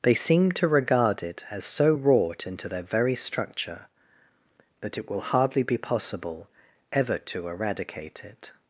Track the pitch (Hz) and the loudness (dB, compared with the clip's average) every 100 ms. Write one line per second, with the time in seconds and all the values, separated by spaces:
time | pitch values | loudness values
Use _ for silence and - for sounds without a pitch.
0 | 127 117 - 165 185 180 170 147 127 123 | 4 2 4 4 4 2 2 2 4 4
1 | 113 98 85 - - 104 - - 151 147 | 4 2 -6 -10 -12 -10 -8 2 4 4
2 | 139 127 85 82 92 95 87 92 87 110 | 4 4 4 -2 -10 -8 -6 -8 -2 0
3 | 123 123 - - 104 - - 85 - _ | 0 -2 -4 -4 -6 -8 -10 -12 -18 _
4 | _ _ _ _ _ _ _ _ 107 - | _ _ _ _ _ _ _ _ -8 -8
5 | - 101 - 127 131 135 123 120 - 117 | -6 -6 0 2 4 2 0 -2 0 -4
6 | - 92 85 82 90 _ _ _ _ 139 | -4 -8 -8 -10 -14 _ _ _ _ -2
7 | 120 87 - - 87 87 107 98 - - | 0 -2 -4 -8 -8 -4 -4 -4 -8 -10
8 | 78 - 135 - - _ | -14 -14 -18 -18 -20 _